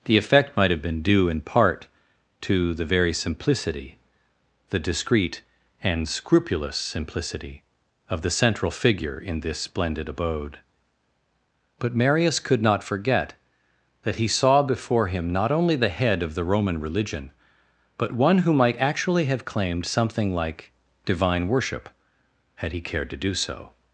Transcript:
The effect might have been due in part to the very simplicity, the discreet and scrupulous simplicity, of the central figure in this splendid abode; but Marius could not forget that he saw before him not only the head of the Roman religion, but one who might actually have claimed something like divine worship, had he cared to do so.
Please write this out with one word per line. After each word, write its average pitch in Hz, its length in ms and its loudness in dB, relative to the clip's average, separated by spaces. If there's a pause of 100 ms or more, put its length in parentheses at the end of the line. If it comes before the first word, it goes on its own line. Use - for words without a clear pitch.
The 110 120 6
effect 139 400 4
might 98 140 6
have 82 100 0
been 82 200 -2
due 95 280 4
in 80 120 -2
part 95 460 2 (540)
to 90 320 0
the 82 120 -4
very 90 280 2
simplicity, 78 880 -4 (720)
the 95 80 -2
discreet 90 640 -2 (400)
and 82 260 0
scrupulous 87 680 0
simplicity, - 880 -8 (460)
of 85 140 -4
the 87 80 0
central 104 400 0
figure 82 460 0
in 80 220 -6
this 80 200 -6
splendid 80 500 -4
abode; 76 500 -6 (1200)
but 120 160 -4
Marius 143 460 2
could 123 200 2
not 107 220 2
forget 104 520 -2 (680)
that 107 140 -4
he 117 100 -2
saw 135 360 4
before 120 440 0
him 87 240 -2
not 101 200 0
only 165 260 2
the 113 160 0
head 101 280 0
of 80 140 -4
the 87 80 -2
Roman 92 380 0
religion, 78 500 -4 (680)
but 117 140 -2
one 151 280 4
who 165 140 2
might 120 240 4
actually 156 480 0
have 131 200 -2
claimed 90 400 -2
something 110 480 0
like 82 380 -4 (340)
divine 87 420 2
worship, 107 400 -2 (680)
had 82 160 -6
he 85 100 -6
cared 71 300 -6
to 69 60 -10
do 92 180 -2
so. - 380 -8 (200)